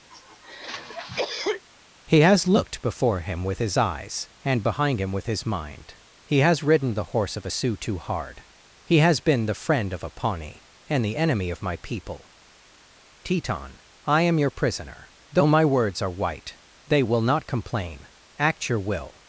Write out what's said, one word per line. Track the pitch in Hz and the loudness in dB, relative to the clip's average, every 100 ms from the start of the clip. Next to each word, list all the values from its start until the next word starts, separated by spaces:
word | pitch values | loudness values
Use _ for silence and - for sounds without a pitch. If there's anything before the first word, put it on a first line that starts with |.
| - - - - - - - - - - - - - - - 392 - - - - - | -20 -20 -20 -20 -20 -16 -12 -12 -12 -14 -8 -6 -4 -4 -4 -4 -8 -20 -20 -20 4
He | 160 | 6
has | 160 196 175 | 8 6 4
looked | 196 - - | 2 2 -4
before | 120 - 127 95 | -4 0 0 0
him | 82 85 | -2 -4
with | 92 95 | -2 -2
his | 113 110 | 0 0
eyes, | 104 76 107 - - - | 0 -2 -10 -10 -12 -8
and | 139 127 | -2 0
behind | 107 104 147 117 | 0 0 -2 0
him | 95 | -2
with | 95 - | -2 -2
his | 107 | -4
mind. | 113 95 76 73 - - - - | -4 -6 -6 -14 -20 -20 -20 -20
He | - 143 | 0 2
has | 151 170 | 4 2
ridden | 147 156 135 | 4 2 2
the | 107 87 | -2 -2
horse | 120 98 - | -2 -2 -4
of | |
a | 95 | -6
Sioux | - 131 | -4 -2
too | 101 - 92 | -2 -4 -6
hard; | - 90 67 - - - - - | -4 -6 -6 -14 -20 -20 -20 -20
he | - 165 | 2 4
has | 165 156 | 6 4
been | - 131 107 | 2 2 0
the | 101 | -2
friend | - 143 98 | 0 0 0
of | 90 | -6
a | 85 | -10
Pawnee, | - 117 87 78 - - - - | -4 -4 -4 -8 -16 -20 -20 -4
and | 139 | 0
the | 107 117 | 0 0
enemy | 160 113 90 | 0 0 -2
of | 85 | -4
my | 95 87 | -6 -6
people." | - 98 - 78 - - - - - - - - - - | -6 -8 -8 -14 -14 -20 -20 -20 -20 -20 -20 -20 -20 -18
"Teton, | - 185 - 85 69 - - - | -4 -2 -2 -6 -6 -16 -20 -10
I | - 151 | 0 2
am | 175 165 | 4 2
your | 143 | 0
prisoner. | - 135 - - - - - - | 0 -2 -2 -10 -16 -20 -20 -2
Though | 147 147 | 2 4
my | 156 | 6
words | 156 131 110 87 | 4 4 2 0
are | 95 90 | -4 -2
white, | 90 73 - - - - - | -4 -4 -14 -18 -20 -20 0
they | 147 | 2
will | 110 117 | 4 2
not | 117 151 - | 2 0 0
complain. | 123 - 110 87 82 - - - - | -6 -2 -6 -6 -12 -18 -20 -20 -2
Act | - - - | -2 -2 -2
your | 113 | -2
will." | 98 90 - - | 0 -4 -6 -16